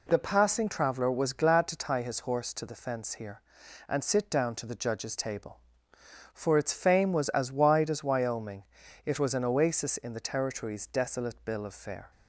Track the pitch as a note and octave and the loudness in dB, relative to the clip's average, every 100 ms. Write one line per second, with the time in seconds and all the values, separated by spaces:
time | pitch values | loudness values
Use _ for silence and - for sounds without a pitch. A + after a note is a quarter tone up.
0 | - E3+ - G3+ G#3 - G#3+ - C#3 C3 | 2 0 4 2 4 2 -2 0 0 2
1 | B2+ B2+ C3+ C3 D#3+ E3 E3+ - - C3 | 0 2 -2 2 4 6 2 -6 -4 -2
2 | A#2+ A2+ - B2 A#2+ - A2+ A2 - A#2 | -2 -6 -2 -2 -4 -10 -10 -10 -8 -8
3 | A2 - G#2+ G2+ _ _ - - - C#3+ | -8 -10 -12 -14 _ _ -20 -20 -4 -2
4 | - G#3 - D3 A#2+ A#2 A2+ A#2 A#2+ G#2+ | 2 0 2 0 0 -4 -8 -4 -2 -2
5 | A2+ - A2+ G#2 - - _ _ _ _ | -6 -6 -6 -6 -8 -18 _ _ _ _
6 | - - - - E3+ D3+ D3 - F#3 F#3 | -20 -20 -20 -6 2 2 2 0 4 4
7 | F#3+ E3+ C#3+ - B2+ C3+ D3 D#3 D#3 D3+ | 4 2 0 -2 -2 4 6 6 2 -2
8 | C#3+ C3 B2 A#2 G#2+ G2 _ _ - - | 0 0 0 -2 -6 -12 _ _ -20 -10
9 | - C#3+ C#3 B2+ B2 B2+ E3 D#3+ C#3+ - | -6 0 0 2 2 4 2 2 -4 -6
10 | A#2+ A2+ - C3+ C3+ - A2+ G#2 - C3 | -8 -8 -4 -2 -2 -4 -6 -8 -4 -2
11 | B2 - A#2+ - - A2 G#2 - - F#2+ | -2 -2 -4 -6 -6 -4 -6 -10 -10 -10
12 | - _ | -12 _